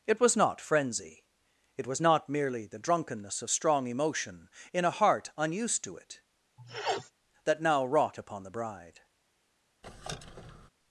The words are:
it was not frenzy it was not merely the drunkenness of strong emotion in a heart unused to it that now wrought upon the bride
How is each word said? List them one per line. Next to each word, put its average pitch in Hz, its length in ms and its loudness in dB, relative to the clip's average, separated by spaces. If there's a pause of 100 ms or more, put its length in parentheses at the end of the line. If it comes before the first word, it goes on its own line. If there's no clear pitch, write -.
it 220 120 2
was 240 160 6
not 202 240 4
frenzy 110 640 -2 (520)
it 131 100 -6
was 131 140 -4
not 160 260 4
merely 135 380 -4
the 107 140 -16
drunkenness 117 640 -4
of 117 100 -6
strong 143 380 2
emotion 120 600 -4 (240)
in 175 120 0
a 165 60 4
heart 156 460 2
unused 170 460 -2
to 87 140 -12
it - 240 -20 (1200)
that 156 180 0
now 147 240 4
wrought 127 320 2
upon 101 260 -12
the 95 60 -14
bride 98 520 -10 (1900)